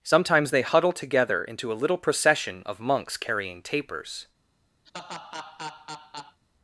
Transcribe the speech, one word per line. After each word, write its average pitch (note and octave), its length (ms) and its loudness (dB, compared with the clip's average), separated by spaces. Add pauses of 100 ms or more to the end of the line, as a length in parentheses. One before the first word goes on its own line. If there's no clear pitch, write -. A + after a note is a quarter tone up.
Sometimes D#3 460 4
they C3 140 4
huddle E3 280 4
together B2 520 0
into A2+ 280 -8
a A2 60 -2
little D#3 200 0
procession C#3+ 680 2
of G2+ 140 -8
monks A#2+ 380 -2
carrying G2 440 -6
tapers... - 640 -8 (2250)